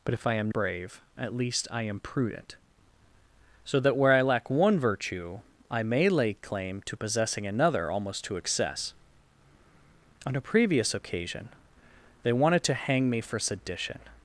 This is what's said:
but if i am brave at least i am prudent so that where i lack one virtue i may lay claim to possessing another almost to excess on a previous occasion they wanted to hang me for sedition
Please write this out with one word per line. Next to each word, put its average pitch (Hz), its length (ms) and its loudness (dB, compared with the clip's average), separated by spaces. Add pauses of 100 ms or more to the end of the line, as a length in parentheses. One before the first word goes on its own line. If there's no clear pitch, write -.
but 123 100 -2
if - 120 -8
i 117 100 2
am 107 180 -2
brave 92 460 -4 (180)
at 120 180 -6
least 123 360 -2
i 117 120 -4
am 104 160 -4
prudent - 580 -6 (1040)
so - 160 0
that 131 180 4
where 135 160 6
i 131 80 8
lack 131 280 2
one 180 300 4
virtue 95 600 -2 (300)
i 117 140 -2
may 123 260 2
lay 127 320 2
claim 95 460 -6
to - 100 -8
possessing 107 500 -2
another 107 420 2
almost 98 360 -4
to 101 120 -6
excess - 560 -4 (1300)
on 131 80 -4
a 135 60 -2
previous 180 520 2
occasion - 560 -6 (760)
they 120 100 4
wanted 160 320 4
to 147 80 2
hang 131 360 2
me 117 120 0
for 110 180 -6
sedition - 600 -6 (260)